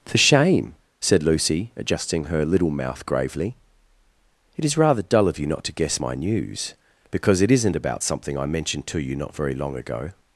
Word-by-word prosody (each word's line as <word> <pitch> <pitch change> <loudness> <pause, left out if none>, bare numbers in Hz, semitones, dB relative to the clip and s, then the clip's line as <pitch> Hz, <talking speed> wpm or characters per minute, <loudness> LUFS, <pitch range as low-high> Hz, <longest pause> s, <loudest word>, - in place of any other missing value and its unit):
"For - - -1
shame!" - - +6 0.2
said - - +4
Lucy, 80 +6 +1
adjusting 80 -3 -2
her 80 -1 -1
little 90 +1 +2
mouth 65 -4 -6
gravely. 65 0 -3 1.0
"It - - -3
is 150 +1 +1
rather 150 -8 +5
dull 105 -2 +4
of 80 -4 -2
you 75 - -3
not 80 - -4
to - - -2
guess - - -1
my 65 0 -4
news, 100 - -4 0.4
because 95 -3 +2
it 100 - +5
isn't 110 -10 +4
about - - -3
something 70 -1 -3
I 70 0 -3
mentioned 80 +1 -3
to - - -4
you 65 0 -5
not 70 +1 -8
very 70 -3 -3
long 70 -1 -6
ago." 65 +5 -8
80 Hz, 190 wpm, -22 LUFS, 70-100 Hz, 1.0 s, shame